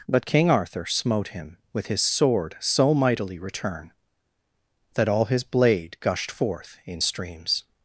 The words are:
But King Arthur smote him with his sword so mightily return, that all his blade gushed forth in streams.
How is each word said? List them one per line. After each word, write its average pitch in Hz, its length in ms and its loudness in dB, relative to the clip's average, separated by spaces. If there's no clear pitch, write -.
But - 180 2
King 160 240 4
Arthur 90 360 0
smote 107 440 -2
him 82 280 -12
with 107 140 -4
his 101 140 -2
sword 113 600 0
so 143 340 2
mightily 113 440 0
return, 85 540 -8
that 107 140 2
all 107 180 2
his 123 180 0
blade 110 560 2
gushed - 300 -2
forth - 540 -6
in 85 180 -8
streams. 87 640 -6